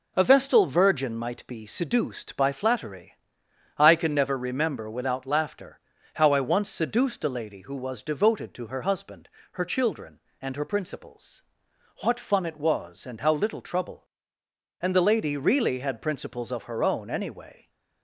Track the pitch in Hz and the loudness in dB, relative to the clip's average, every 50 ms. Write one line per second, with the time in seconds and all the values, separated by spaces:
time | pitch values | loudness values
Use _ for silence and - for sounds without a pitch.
0 | _ _ _ 185 185 180 262 269 - - 277 226 190 143 127 170 190 196 175 120 | _ _ _ 0 6 6 6 6 6 6 6 4 4 6 4 4 4 4 4 0
1 | 135 120 113 113 117 123 123 - - - 127 113 110 107 - - 165 139 233 247 | -2 -4 -4 -4 -6 -6 -8 -8 -10 -12 -12 -10 -4 -2 0 0 0 0 0 0
2 | 180 117 101 - - - - - 139 139 139 - - 220 247 226 - 107 98 92 | 0 0 -6 -8 -10 -8 -2 0 0 0 0 0 0 0 0 0 -4 -10 -12 -12
3 | 85 - _ _ _ _ _ _ _ _ _ _ _ _ _ - 147 156 170 165 | -16 -20 _ _ _ _ _ _ _ _ _ _ _ _ _ 6 8 8 8 6
4 | 165 156 147 147 135 123 139 127 123 127 123 135 156 160 143 117 110 110 110 123 | 2 0 2 2 2 0 0 -2 -2 -4 -2 -2 -2 -2 -2 -4 -8 -6 -6 -4
5 | 123 131 127 131 - 135 143 156 156 - - - 95 80 - _ _ _ _ _ | -2 -2 -2 -2 -2 -2 0 0 0 -2 -8 -16 -16 -18 -18 _ _ _ _ _
6 | _ _ _ - 156 147 143 139 135 120 165 202 202 - - - 165 131 - 220 | _ _ _ 4 4 6 6 4 2 2 2 2 2 2 0 0 0 0 2 2
7 | 269 254 - - - 143 127 123 110 104 101 95 92 120 139 120 123 131 131 123 | 2 2 0 -2 -2 -2 -2 -2 -6 -8 -10 -14 -10 -10 -8 -6 -6 -6 -6 -6
8 | - 156 151 135 196 220 226 - 127 101 _ - 117 104 127 131 120 190 196 - | -4 -4 0 4 4 4 4 2 -6 -10 _ -10 -8 -6 -6 -4 -2 -2 -2 -2
9 | - - 101 90 85 - _ - - _ _ - 180 - - 262 262 220 151 - | -4 -12 -16 -16 -18 -20 _ -20 -20 _ _ -6 -4 -2 0 0 0 0 -2 -4
10 | 90 80 78 _ _ _ _ _ - 135 127 139 147 147 - 202 185 - - - | -12 -14 -18 _ _ _ _ _ -8 -8 -4 -4 -4 -2 -2 -2 -2 -4 -8 -8
11 | - 78 - - - - - - _ _ _ _ _ _ _ _ _ _ _ - | -12 -20 -20 -18 -18 -18 -18 -18 _ _ _ _ _ _ _ _ _ _ _ -2
12 | - 220 240 - - - 202 190 180 165 160 - 143 160 147 110 90 85 87 - | 0 0 0 0 0 0 0 2 2 -2 -6 0 0 0 0 0 -2 -8 -8 -6
13 | - 131 120 107 - 156 160 147 185 220 - 127 - - - 180 180 - 87 - | -6 -6 -6 0 2 2 2 2 0 -4 -4 -8 -8 -4 -4 -4 -4 -4 -12 -16
14 | _ _ _ _ _ _ _ _ _ _ _ _ _ _ _ _ - 185 180 185 | _ _ _ _ _ _ _ _ _ _ _ _ _ _ _ _ -2 2 2 4
15 | 175 202 220 226 175 151 147 143 131 175 254 285 226 151 127 123 131 143 123 113 | 4 4 2 2 0 -2 -4 0 2 2 2 2 2 0 0 0 -2 -4 -4 -2
16 | - 156 151 139 - 131 - 120 120 104 127 113 - - 117 113 139 190 170 120 | -4 -4 -2 -2 -4 -4 -4 -6 -4 -4 -6 -6 -6 -6 -2 0 0 0 0 -2
17 | 104 104 131 180 208 156 101 90 80 82 - - _ _ _ _ _ _ _ _ | -4 -6 -6 -4 -4 -6 -8 -12 -16 -16 -20 -20 _ _ _ _ _ _ _ _